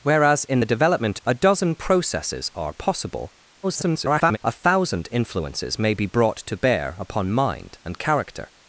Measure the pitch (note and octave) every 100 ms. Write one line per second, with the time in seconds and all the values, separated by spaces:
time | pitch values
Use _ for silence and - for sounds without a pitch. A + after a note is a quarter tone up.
0 | C#3 D#3 D3 D3 - B2+ A2+ A#2 D#3+ F3+
1 | A2 - - B2+ G3 G3 F3 D#3+ - F#3
2 | E3+ D#2+ - C2 - F#2+ D2+ - - -
3 | - A1+ A#1+ _ _ _ F#3+ - F3+ D#3+
4 | E3+ D3+ E3 G#3 A#2 - F3 F#3+ F3+ F2+
5 | D#2+ A#2+ A2+ F#2+ D2 - C2 - A2 G#2+
6 | G2+ A#2 A2+ - - G2+ C3 G#2 C2+ F2+
7 | F#2 A2 F#2+ A2+ C3+ C2 G1+ - - F#2
8 | - D3 - - - _